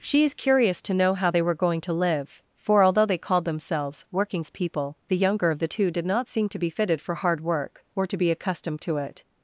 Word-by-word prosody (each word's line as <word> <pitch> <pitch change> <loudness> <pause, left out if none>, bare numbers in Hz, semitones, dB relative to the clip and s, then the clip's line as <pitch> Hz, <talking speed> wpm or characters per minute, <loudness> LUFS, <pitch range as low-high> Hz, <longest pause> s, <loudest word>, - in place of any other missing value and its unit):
She 290 +1 +5
is 295 -2 +2
curious 255 -11 +3
to 195 - -1
know 185 0 +3
how 185 -2 +1
they 170 0 +2
were 170 0 +1
going 170 0 0
to 170 +1 -3
live, 165 -5 -1
for 210 -2 +4
although 215 +3 +5
they 190 -3 +1
called 180 0 0
themselves 155 -3 -4
workings 185 -4 -2
people, 150 -5 -4
the 185 - +2
younger 190 -1 +2
of 155 - -1
the 165 - -1
two 190 +2 0
did 170 0 -3
not 230 +7 0
seem 215 -2 -1
to - - -6
be 170 -1 -1
fitted 165 -3 -1
for 175 - -4
hard 170 -3 0
work, 160 -3 -3
or 190 -1 0
to 195 - -3
be 175 -2 +2
accustomed 165 -2 -3
to 160 -3 -1
it. 140 -1 -7
175 Hz, 240 wpm, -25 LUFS, 165-195 Hz, -, She